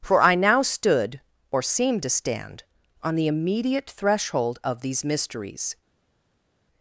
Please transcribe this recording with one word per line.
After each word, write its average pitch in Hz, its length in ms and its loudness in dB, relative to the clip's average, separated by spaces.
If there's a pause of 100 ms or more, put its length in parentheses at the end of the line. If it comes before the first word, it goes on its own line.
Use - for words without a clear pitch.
For - 180 4
I 170 140 6
now 202 300 4
stood, 135 580 0 (300)
or 131 100 0
seemed 240 420 -2
to 131 60 -4
stand, 107 540 -4 (400)
on 160 120 -2
the 160 120 2
immediate 214 640 -2
threshold 151 720 0
of 123 180 -4
these 131 220 -4
mysteries. 139 720 -6 (1040)